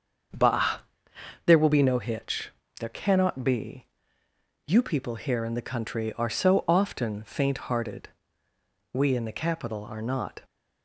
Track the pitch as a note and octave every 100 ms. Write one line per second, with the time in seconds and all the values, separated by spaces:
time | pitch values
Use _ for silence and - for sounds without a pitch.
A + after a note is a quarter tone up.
0 | _ _ _ - A#2+ A#2+ - - _ _
1 | _ - - - - D#3+ D3+ D3 C3+ B2
2 | G#2+ A2 - - - _ _ - A#2 -
3 | - F#3+ F#3 - B2+ A#2+ G#2+ B2+ _ _
4 | _ _ _ _ _ _ - G3+ B3 C#3+
5 | - A2+ - A#2+ A2+ A#2 - B2+ A2 A#2
6 | A2 - A#2 - F#3 F#3+ - F3 G3+ -
7 | A2+ G#2 G#2+ - C#3 C3 - A#2+ A2 G2+
8 | - _ _ _ _ _ _ _ _ C3
9 | C#3+ B2 A2+ - D#3+ D#3+ G#2+ G#2+ A2 A2
10 | A2+ C3 G2+ - _ _ _ _